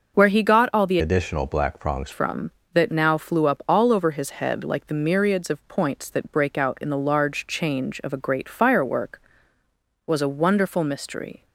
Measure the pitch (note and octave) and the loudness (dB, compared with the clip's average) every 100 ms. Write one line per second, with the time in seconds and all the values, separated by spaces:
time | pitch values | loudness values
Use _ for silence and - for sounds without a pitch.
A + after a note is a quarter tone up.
0 | _ - G3+ G#3 G#3 A3 B3 A3 F#3+ F#3 | _ 4 6 6 4 4 4 2 2 2
1 | D#2+ F2+ - D#2+ C#2 D2+ C#2 - D#2 C2+ | 2 0 0 -4 -2 0 -2 -2 -4 -4
2 | D2 - C2+ B1+ E3 _ _ F3 D#3+ D#3+ | -8 -4 -4 -4 -10 _ _ 0 0 2
3 | D#3 D#3 - E3+ D3+ C#3 - F#3 A#3+ G#3+ | 2 0 -2 0 0 0 2 2 4 2
4 | E3 C#3+ C#3 - C3+ A#2+ C3+ C#3+ - D3+ | 0 -2 -8 -4 -4 -4 -4 -6 -4 -4
5 | D3+ F#3+ G3+ F#3+ F3 D3+ _ - D3+ - | 0 0 0 -2 -4 -8 _ -2 -2 -4
6 | - C#3 - D#3 C#3+ - C3 - D3 C#3+ | -6 -6 -4 -2 0 0 -2 -2 -4 -2
7 | C#3 D3 D3 - - - D#3+ C3+ C3 - | 0 0 0 -4 -8 -4 -4 -2 -6 -8
8 | - C#3 - C3 - - A#3+ A3+ C3 C3 | -8 -6 -2 -4 -4 0 2 4 0 -4
9 | G#2 - _ _ _ _ _ _ _ _ | -6 -12 _ _ _ _ _ _ _ _
10 | - D#3 C#3+ C#3 E3+ G3+ F#3+ F3+ D3+ C#3 | -4 -2 -2 0 2 2 0 0 -2 -4
11 | - - - - _ | -8 -10 -10 -14 _